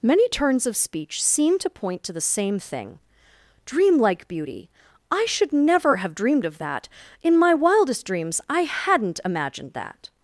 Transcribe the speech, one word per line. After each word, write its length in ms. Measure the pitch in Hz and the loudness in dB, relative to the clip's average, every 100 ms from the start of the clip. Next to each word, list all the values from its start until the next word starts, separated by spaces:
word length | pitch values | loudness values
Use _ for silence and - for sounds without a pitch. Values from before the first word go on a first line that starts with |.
Many 240 | 233 349 480 | 4 4 2
turns 360 | - 285 262 | 2 0 0
of 100 | 247 | 0
speech 480 | 214 - 160 151 - | -2 -4 -6 -10 -4
seem 360 | - - 302 370 | -2 2 2 2
to 100 | - | -2
point 320 | - 190 180 | -6 -6 -6
to 100 | - | -8
the 120 | 165 | -6
same 320 | - - 202 202 | -2 -2 -2 -4
thing 400 | - 131 101 - _ _ _ _ _ _ | -6 -10 -10 -18 _ _ _ _ _ _
"dreamlike 600 | - 285 392 320 220 175 - | -6 2 4 6 4 0 -6
beauty," 440 | 165 147 - - _ _ _ _ | -8 -8 -10 -16 _ _ _ _
"I 140 | 381 453 | -4 -2
should 260 | - 359 | 0 0
never 440 | 294 294 349 302 185 | 2 4 4 2 0
have 180 | 185 | -2
dreamed 280 | 156 226 294 | -2 0 0
of 140 | 170 156 | -2 -6
that," 320 | 151 139 - - - - | -8 -8 -10 -20 -20 -4
"in 160 | 330 330 | 2 4
my 160 | 349 | 4
wildest 540 | 320 330 427 311 240 - | 4 4 4 2 -2 -4
dreams 340 | 180 165 - - | -4 -4 -6 -4
I 140 | 311 | -2
hadn't 580 | 339 - - 359 196 160 185 | -2 -4 0 0 0 -4 -4
imagined 480 | 165 143 - 135 | -4 -4 -8 -12
that." 360 | 123 - - - _ | -12 -12 -16 -20 _